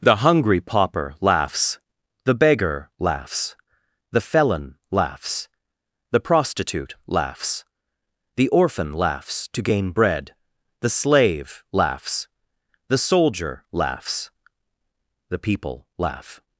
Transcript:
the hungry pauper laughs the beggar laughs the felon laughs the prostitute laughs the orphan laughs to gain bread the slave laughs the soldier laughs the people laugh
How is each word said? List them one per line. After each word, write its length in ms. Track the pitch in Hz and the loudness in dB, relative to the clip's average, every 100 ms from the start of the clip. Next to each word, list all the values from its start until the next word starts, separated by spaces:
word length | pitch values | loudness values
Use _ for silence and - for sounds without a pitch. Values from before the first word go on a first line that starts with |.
the 140 | 123 107 | 6 6
hungry 420 | 139 170 110 90 | 6 4 4 2
pauper 540 | - 107 95 - 69 71 | 2 2 2 0 -6 0
laughs 560 | 95 87 71 - - - _ _ _ _ | 2 2 0 -2 -2 -4 _ _ _ _
the 80 | - | -2
beggar 560 | 120 156 135 87 71 - _ | 4 4 4 0 -4 -10 _
laughs 580 | 87 71 64 - - - _ _ _ _ _ | -2 -2 -6 -6 -6 -10 _ _ _ _ _
the 80 | 117 | -4
felon 580 | - 160 143 82 69 - _ | 0 0 2 0 -6 -18 _
laughs 580 | 95 78 - - - - _ _ _ _ _ _ | -2 -2 -4 -8 -8 -8 _ _ _ _ _ _
the 100 | 117 | -2
prostitute 760 | - 165 139 - 95 80 67 - | 2 2 2 -4 -4 -6 -8 -16
laughs 580 | - 85 69 - - - _ _ _ _ _ _ _ | -2 -2 -2 -6 -6 -6 _ _ _ _ _ _ _
the 140 | - 131 | -2 2
orphan 440 | 160 180 - 78 | 4 2 0 -6
laughs 540 | 78 87 69 - - - | -2 -2 -2 -6 -8 -6
to 80 | - | -6
gain 300 | 104 104 95 | -2 0 0
bread 420 | 90 107 78 67 _ _ _ _ _ | 0 0 0 -8 _ _ _ _ _
the 100 | 120 | -2
slave 760 | - 143 147 113 78 67 - _ | -2 2 4 4 0 -10 -18 _
laughs 560 | 95 80 65 - - - _ _ _ _ _ _ | 0 0 -2 -6 -6 -8 _ _ _ _ _ _
the 100 | 131 | 0
soldier 680 | - 185 156 87 78 64 _ | 2 4 2 0 -8 -10 _
laughs 580 | 87 69 65 - - - _ _ _ _ _ _ _ _ _ _ | -4 -4 -4 -8 -8 -8 _ _ _ _ _ _ _ _ _ _
the 80 | 90 | -6
people 480 | - 101 73 62 _ - | -2 -2 -4 -10 _ -4
laugh 460 | 85 64 - - _ | -4 -4 -16 -20 _